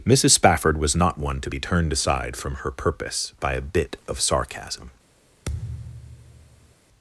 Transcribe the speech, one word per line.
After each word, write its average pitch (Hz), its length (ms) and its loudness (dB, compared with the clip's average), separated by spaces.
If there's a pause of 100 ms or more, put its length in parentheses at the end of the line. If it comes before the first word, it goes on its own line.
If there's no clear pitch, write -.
Missus 113 300 6
Spafford 82 460 4
was 76 160 0
not 85 240 2
one 69 220 -4
to 71 100 -6
be 71 120 -6
turned 82 320 0
aside 65 460 -2
from 69 200 -8
her - 160 -6
purpose - 680 -4
by 69 140 -2
a 64 80 -2
bit 71 360 -4 (100)
of - 120 -6
sarcasm. - 720 -4 (2000)